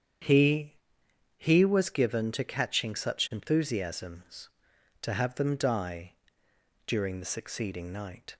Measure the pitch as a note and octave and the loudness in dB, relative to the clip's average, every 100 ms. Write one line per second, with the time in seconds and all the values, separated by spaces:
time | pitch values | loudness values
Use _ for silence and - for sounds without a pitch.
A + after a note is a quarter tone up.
0 | _ _ - C#3+ C#3+ D3+ D3 _ _ _ | _ _ 6 6 8 2 -4 _ _ _
1 | _ _ _ _ - E3 G3 G3 F#3 - | _ _ _ _ 4 6 6 4 0 2
2 | A#2 A#2 A2 A2 B2 - A#2+ - A2+ G#2 | 2 2 -2 -4 -6 -4 -2 -2 -4 -4
3 | - - - A2 - D#3+ C#3+ A2 F2 - | -6 -4 -6 -6 0 0 0 -4 -4 -8
4 | F2+ F2 - - - _ _ _ _ _ | -12 -14 -16 -20 -20 _ _ _ _ _
5 | - G2+ B2+ - C#3+ C#3+ C3 A2+ F2+ E2+ | -6 -2 -2 0 -2 2 0 0 -2 -8
6 | F2+ _ _ _ _ _ _ _ - A2+ | -12 _ _ _ _ _ _ _ -4 -2
7 | G2 F#2 F2+ - - - G#2+ F2+ F2 G2 | -2 -4 -8 -8 -10 -6 -6 -6 -8 -8
8 | G2+ F2+ - | -10 -12 -18